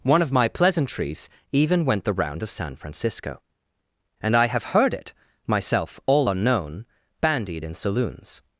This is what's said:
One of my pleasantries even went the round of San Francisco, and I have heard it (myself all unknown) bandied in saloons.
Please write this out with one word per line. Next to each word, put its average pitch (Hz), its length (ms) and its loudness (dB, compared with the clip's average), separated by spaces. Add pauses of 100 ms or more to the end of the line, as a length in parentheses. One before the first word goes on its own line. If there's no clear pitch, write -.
One 156 200 4
of 139 80 -2
my 127 160 4
pleasantries - 800 -2 (220)
even 156 340 2
went 107 200 0
the 107 80 2
round 82 280 -2
of 110 80 -6
San 73 260 -6
Francisco, - 640 -6 (840)
and 110 120 2
I 120 120 6
have 117 260 -4
heard 233 220 4
it - 180 -10 (340)
(myself 101 600 0
all 135 240 4
unknown) 95 580 0 (340)
bandied 107 460 -2
in 82 100 -6
saloons. 101 680 -4 (180)